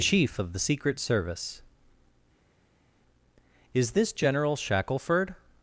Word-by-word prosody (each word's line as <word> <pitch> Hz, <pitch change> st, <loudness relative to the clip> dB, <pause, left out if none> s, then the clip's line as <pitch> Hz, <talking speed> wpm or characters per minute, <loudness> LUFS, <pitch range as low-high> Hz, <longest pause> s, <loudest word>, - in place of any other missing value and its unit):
CHIEF 175 Hz, -, +4 dB
OF 90 Hz, -4 st, -3 dB
THE 95 Hz, -, -7 dB
SECRET 145 Hz, +2 st, +1 dB
SERVICE. 85 Hz, -, -2 dB, 2.1 s
"Is 125 Hz, -2 st, +2 dB
this 215 Hz, +1 st, +3 dB
General 150 Hz, 0 st, +2 dB
Shackelford?" 135 Hz, -, 0 dB
135 Hz, 95 wpm, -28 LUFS, 105-150 Hz, 2.1 s, CHIEF